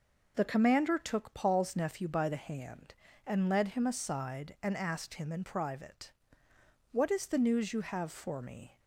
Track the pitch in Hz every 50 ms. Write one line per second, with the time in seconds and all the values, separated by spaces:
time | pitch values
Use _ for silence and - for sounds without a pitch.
0 | _ _ _ _ _ _ _ - 208 - - 220 226 240 254 277 302 302 339 320
1 | - - - 214 - - _ - - 196 185 185 185 185 - 175 165 156 - -
2 | 185 165 151 160 156 156 147 143 - - 156 139 127 123 113 - - - - _
3 | _ - - _ _ 277 220 196 185 185 190 202 208 202 - 254 240 254 247 -
4 | - - 151 135 135 131 131 135 147 151 - _ - 202 196 - 190 170 165 160
5 | - - - - 156 151 165 170 185 - - 196 160 143 135 135 - - - _
6 | - - _ _ _ _ - _ _ _ _ _ _ _ _ _ _ _ - 233
7 | 285 302 392 381 - - - 285 240 233 233 233 220 196 - 220 202 - - 185
8 | 170 156 - - - 180 147 135 123 123 139 147 - - - _ _